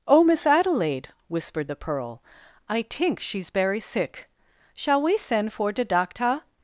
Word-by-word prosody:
"Oh, 300 +4 +9
Miss 330 -2 +4
Adelaide!" 290 - +3 0.2
whispered 160 -3 -5
the 145 - -6
pearl, 135 -6 -6 0.5
"I 225 +2 0
tink 330 +8 -1
she's 190 -5 -5
berry 195 +3 0
sick; - - -5 0.4
shall 280 -1 +2
we 360 +8 +3
send 220 - -1
for 210 -1 -2
de 250 - 0
doctah?" 240 - 0
215 Hz, 155 wpm, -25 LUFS, -, 0.5 s, Oh